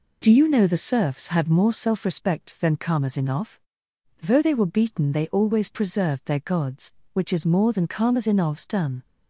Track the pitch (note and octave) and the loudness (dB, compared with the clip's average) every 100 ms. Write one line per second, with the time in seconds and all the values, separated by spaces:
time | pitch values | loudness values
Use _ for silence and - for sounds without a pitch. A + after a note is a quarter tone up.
0 | _ _ A3 A#3 D#4 C4+ F#3+ E3+ - B3 | _ _ 4 6 6 4 2 2 0 0
1 | D#3 C3 - E3+ D#3+ E3 G#3+ A3 A3+ A3 | 0 -2 -2 -2 2 2 2 0 -2 -2
2 | F#3+ - G3 D#3+ - - E3 D3+ - D#3 | -2 -2 -2 -4 -8 -2 -2 0 -2 -2
3 | C3+ C#3 C3+ C3+ A3 - _ _ _ _ | -2 -2 -4 -4 -6 -14 _ _ _ _
4 | _ _ D#3+ C4 D#4 C4+ F#3 G#3+ A3+ - | _ _ 0 2 2 0 0 0 -2 0
5 | C#3+ D3 D#3+ G3 G#3+ A3 G3+ - G3 G#3 | -2 -2 -2 0 0 0 -4 -4 -2 0
6 | F3 C3+ - D3 - F3+ C3+ C3 - - | -2 -4 -4 -4 -2 -4 -4 -6 -10 -12
7 | - G3 F3 F3 E3 F3+ A3 G#3+ E3+ - | -8 -6 -2 -2 0 2 2 0 -4 -2
8 | A#3 B3 A3 G3+ D#3+ D3+ - G#3 D3 B2+ | 0 0 0 0 0 -4 -4 -2 -2 -6
9 | _ _ | _ _